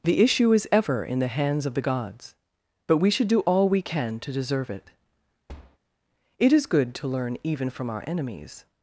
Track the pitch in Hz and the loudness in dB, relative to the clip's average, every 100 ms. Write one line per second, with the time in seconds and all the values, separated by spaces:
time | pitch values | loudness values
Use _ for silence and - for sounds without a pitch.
0 | 165 165 247 - 233 220 - 214 208 123 | 2 4 4 4 4 4 4 0 2 -2
1 | 85 127 127 120 143 147 135 127 139 131 | -2 -2 -2 0 0 0 -2 -2 -2 -4
2 | 104 113 - _ _ _ _ _ - 156 | -6 -12 -20 _ _ _ _ _ 0 2
3 | 196 - 208 226 - 185 196 196 - 165 | 4 2 2 2 2 2 4 2 0 -4
4 | 117 113 - 135 127 135 127 95 - _ | -2 -4 -6 -6 -2 -4 -4 -10 -14 _
5 | _ _ _ _ _ - - _ _ _ | _ _ _ _ _ -18 -18 _ _ _
6 | _ _ _ _ 254 302 - 156 123 123 | _ _ _ _ 4 4 2 0 0 -4
7 | 135 131 123 120 160 147 131 - 123 107 | -6 -4 -4 -4 -4 -4 -4 -4 -6 -6
8 | - 175 131 87 76 - _ _ | -6 -6 -6 -8 -14 -18 _ _